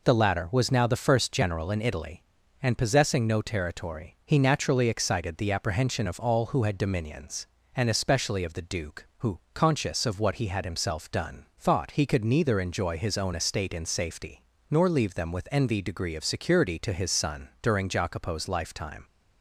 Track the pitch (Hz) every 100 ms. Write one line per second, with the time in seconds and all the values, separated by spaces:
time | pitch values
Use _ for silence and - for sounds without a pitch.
0 | - 117 104 87 85 127 117 123 120 113
1 | - 131 - - 92 82 82 107 117 87
2 | 78 85 _ _ _ _ 131 113 117 143
3 | 151 139 110 110 - 107 87 - 85 78
4 | - _ - 151 131 143 - 127 120 -
5 | - 92 85 85 104 98 - 98 131 -
6 | 101 - 120 117 117 139 107 98 98 92
7 | 76 - - - - _ _ - 120 107
8 | - 135 - 98 85 92 85 90 76 -
9 | - _ 120 87 _ - 160 151 90 -
10 | 120 98 107 - 104 95 90 80 - 78
11 | - 95 82 - - _ - 175 143 -
12 | 143 139 110 139 151 101 90 85 90 82
13 | 107 101 95 85 - 110 92 87 82 -
14 | 82 - 90 - _ _ _ 151 185 156
15 | 107 - 82 87 - 139 131 107 90 87
16 | 90 78 - - - 175 101 82 - 87
17 | 90 - 80 73 71 _ - 101 95 101
18 | 87 - - 80 - 87 85 - 78 -
19 | - _ _ _